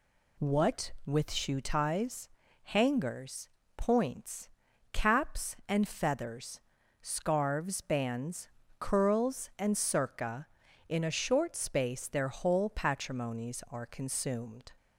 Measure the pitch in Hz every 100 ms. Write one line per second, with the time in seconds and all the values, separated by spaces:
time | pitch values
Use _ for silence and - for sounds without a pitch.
0 | _ _ _ - 147 139 185 - - -
1 | - 147 151 - - 135 - 156 147 175
2 | 247 - - - _ _ - 202 254 277
3 | 127 123 131 - - _ _ - - 240
4 | 147 - - - - - _ _ _ -
5 | 214 240 269 - - - - 208 208 -
6 | 160 139 120 117 - - _ _ _ _
7 | - - - 156 139 147 180 185 - 147
8 | 131 120 147 180 - - _ - - 202
9 | 196 214 247 269 - - 208 208 - 160
10 | 131 - 120 120 156 _ _ - - 165
11 | 160 - - 262 339 - - 143 123 127
12 | - 147 135 - 180 180 208 - 156 135
13 | - 131 117 117 117 120 - 120 117 -
14 | 135 - 143 120 120 113 - - _